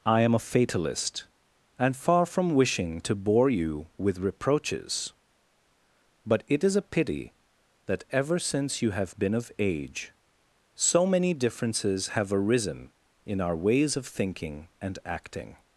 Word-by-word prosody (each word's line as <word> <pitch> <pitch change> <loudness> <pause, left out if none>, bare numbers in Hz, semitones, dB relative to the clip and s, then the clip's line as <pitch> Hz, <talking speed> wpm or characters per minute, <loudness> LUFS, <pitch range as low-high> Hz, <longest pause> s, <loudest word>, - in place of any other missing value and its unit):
I 110 +1 +5
am 115 0 +5
a 115 - +4
fatalist, 125 +1 0 0.5
and 130 +1 +2
far 170 +6 +4
from 175 -2 0
wishing 95 -11 +2
to 110 - -1
bore 105 +6 +4
you 80 - -2
with 95 -1 0
reproaches; 100 +10 -1 1.1
but 110 0 +2
it 145 +4 +1
is 195 +1 +4
a 205 - +4
pity 160 - -3 0.5
that - - -3
ever 140 +7 +1
since 140 -4 -1
you 115 -2 +2
have 95 -4 -4
been 100 +1 0
of 115 +1 -3
age, 75 -10 -3 0.6
so 175 +1 +5
many 180 -1 +3
differences 115 - -1
have 105 -2 -2
arisen 100 - 0 0.3
in 100 -2 -3
our 85 -1 -1
ways 130 - +3
of 135 -3 -5
thinking 85 - -6
and 95 -2 -7
acting. - - -9
115 Hz, 145 wpm, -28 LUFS, 95-140 Hz, 1.1 s, I